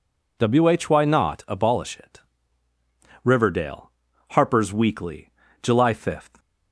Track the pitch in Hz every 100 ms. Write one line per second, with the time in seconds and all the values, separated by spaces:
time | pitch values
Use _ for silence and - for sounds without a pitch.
0 | _ _ _ _ 110 139 165 170 - 151
1 | 151 151 82 73 - 101 - 120 - -
2 | _ - _ _ _ _ _ _ _ _
3 | _ - 120 127 110 87 76 - - _
4 | _ _ _ - 139 123 101 104 113 -
5 | 87 76 _ _ _ _ - 120 123 110
6 | - 80 - _ _ _ _